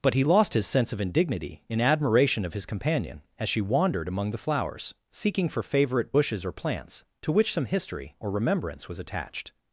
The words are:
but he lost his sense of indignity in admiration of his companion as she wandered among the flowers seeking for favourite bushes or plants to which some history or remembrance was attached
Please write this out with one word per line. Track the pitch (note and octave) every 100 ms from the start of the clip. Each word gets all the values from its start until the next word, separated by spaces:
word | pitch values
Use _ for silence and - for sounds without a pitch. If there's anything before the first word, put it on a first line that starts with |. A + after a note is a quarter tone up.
but | C#3
he | C3
lost | C3+ F#3+ G#3+
his | A2+
sense | G#2 C3+ A#2
of | G2+
indignity | F#2+ A2+ F3 F#2+ D#2 D#2+ _
in | A2+
admiration | B2 D3+ C#3 A2+ C#3 -
of | F2+
his | G2+
companion | - G2+ D3 D#3 D2+ C#2+ _ _
as | A2
she | A#2
wandered | G2 C3 F#3 F#2+ D#2+
among | F#2 G2+
the | G#2+
flowers | - D3 E2 - - - _
seeking | - G#3 - F3
for | -
favourite | - C#3 C3+ B2+ -
bushes | C#3+ C#3+ G#2+
or | F2+
plants | - D#3+ F#2+ B1 - _ _
to | -
which | E3 A3
some | - A#2
history | F#3+ - D#2 C#2 _
or | G#2
remembrance | G2+ B2 G3 E2+ D2+ -
was | F2
attached | F2 F2 - - - _ _